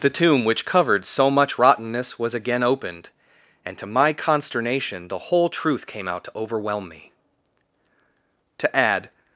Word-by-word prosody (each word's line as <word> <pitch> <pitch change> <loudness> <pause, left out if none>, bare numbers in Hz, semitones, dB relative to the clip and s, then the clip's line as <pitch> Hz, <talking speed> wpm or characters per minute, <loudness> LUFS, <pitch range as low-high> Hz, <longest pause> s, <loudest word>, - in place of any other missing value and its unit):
The 140 - +4
tomb 145 -4 +3
which 115 +1 +1
covered 160 - +3
so 135 +6 +2
much 140 +1 +2
rottenness 120 0 +2
was 115 0 -3
again 120 +1 -2
opened 120 -10 -2 0.5
and - - -10
to - - -11
my 135 +9 +3
consternation 125 - -2
the - - -9
whole 175 -1 +3
truth 155 -6 -3
came 100 -3 -10
out 90 0 -5
to - - -14
overwhelm 105 -3 -5
me. 80 -2 -22 1.4
To - - -2
add - - +2
120 Hz, 155 wpm, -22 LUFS, 105-140 Hz, 1.4 s, The